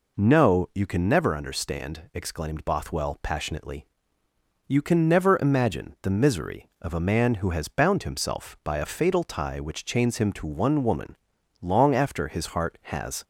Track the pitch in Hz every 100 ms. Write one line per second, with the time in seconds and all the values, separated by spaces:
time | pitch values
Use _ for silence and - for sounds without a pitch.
0 | _ - 104 156 127 90 87 - 98 90
1 | 92 160 143 76 67 - - 71 65 82
2 | - - - - 78 78 - 76 - 82
3 | 73 73 - 78 - 80 - 69 _ _
4 | _ _ _ _ _ _ _ 139 - 170
5 | 160 175 190 190 143 139 120 76 50 -
6 | 95 98 143 92 50 50 _ _ 82 82
7 | 90 110 120 110 95 85 76 - 160 196
8 | - 67 - - - - - 76 - -
9 | 170 180 165 - 71 69 76 - - 120
10 | 120 - 107 - 78 73 123 151 120 78
11 | 50 - _ _ _ _ 87 101 143 127
12 | 139 - 78 - - 87 85 _ - 76
13 | 52 -